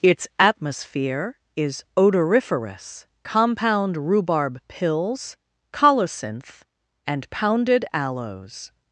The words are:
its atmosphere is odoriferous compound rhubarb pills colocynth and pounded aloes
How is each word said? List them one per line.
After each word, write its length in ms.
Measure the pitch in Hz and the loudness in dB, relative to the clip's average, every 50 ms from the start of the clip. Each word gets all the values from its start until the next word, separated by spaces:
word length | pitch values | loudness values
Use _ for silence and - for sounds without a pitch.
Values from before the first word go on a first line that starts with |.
its 260 | - 185 170 _ - - _ - | 6 4 4 _ -2 -14 _ 4
atmosphere 960 | 185 208 220 _ 151 147 131 - - - - 143 135 135 131 143 170 226 - _ _ _ _ | 4 4 4 _ -6 -8 -8 -8 -12 -8 -6 -4 -4 -2 -4 -4 -6 -8 -10 _ _ _ _
is 280 | 160 151 143 135 - _ _ _ | -4 -4 -4 -4 -8 _ _ _
odoriferous 1080 | 185 190 202 190 180 160 160 208 262 - - 175 131 113 104 95 - - - - - - _ _ _ | 4 4 4 4 2 2 2 2 0 2 0 -4 -4 -4 -8 -12 -14 -18 -18 -20 -20 -20 _ _ _
compound 760 | _ - - 214 226 233 233 214 226 226 214 202 196 196 175 | _ -2 2 2 2 2 0 0 0 0 2 2 0 0 -2
rhubarb 640 | 156 143 156 202 208 180 175 165 156 143 135 127 127 _ | -2 0 2 2 2 2 2 0 0 0 -2 -4 -10 _
pills 680 | - - - 185 165 156 156 175 208 254 269 - - - _ _ _ _ _ _ _ | -20 -8 -4 -2 0 0 0 -2 -4 -6 -8 -10 -16 -18 _ _ _ _ _ _ _
colocynth 880 | - - 285 294 277 254 190 165 - - - 107 107 120 - - - _ _ _ _ _ _ _ _ _ _ | 0 6 6 6 6 6 0 -2 -4 -8 -8 -8 -8 -10 -12 -16 -20 _ _ _ _ _ _ _ _ _ _
and 240 | - 147 139 127 _ | -4 -4 -4 -6 _
pounded 540 | - - 214 208 220 233 240 247 247 247 - - | -6 -4 -2 0 0 0 2 2 2 0 0 -4
aloes 800 | - 147 139 131 127 127 120 110 95 95 95 98 - - - - _ _ _ _ | -6 -4 -4 -4 -4 -6 -6 -8 -8 -10 -14 -16 -18 -18 -20 -20 _ _ _ _